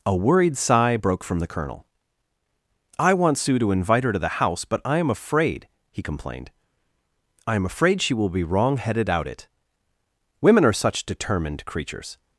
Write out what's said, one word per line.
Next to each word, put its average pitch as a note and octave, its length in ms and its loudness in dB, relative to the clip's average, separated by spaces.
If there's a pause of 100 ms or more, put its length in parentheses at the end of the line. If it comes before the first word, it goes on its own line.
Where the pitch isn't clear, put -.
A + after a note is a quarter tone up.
A G2 100 2
worried D3+ 420 2
sigh A#2+ 400 2
broke G2 280 -2
from F2 160 -4
the E2+ 80 -4
colonel. - 380 -10 (1120)
"I F3 160 4
want E3+ 240 4
Sue C3 220 2
to G#2 120 2
invite G2+ 320 2
her A#2 100 0
to F#2 60 -2
the D#2+ 200 -4
house, F2 240 -2
but - 220 -4
I D3 120 0
am E3+ 120 0
afraid," C#3+ 580 -2 (240)
he - 100 -8
complained; C2 500 -10 (960)
"I A2+ 80 -2
am F#2+ 100 0
afraid F#3 360 0
she - 120 -2
will G#2 160 0
be F2 140 -2
wrong G#2+ 340 0
headed A2 320 -2
out E2+ 180 -2
it. - 200 -14 (920)
Women G3 220 6
are A2+ 80 6
such - 340 -2
determined E2+ 600 -4
creatures. - 520 -10 (200)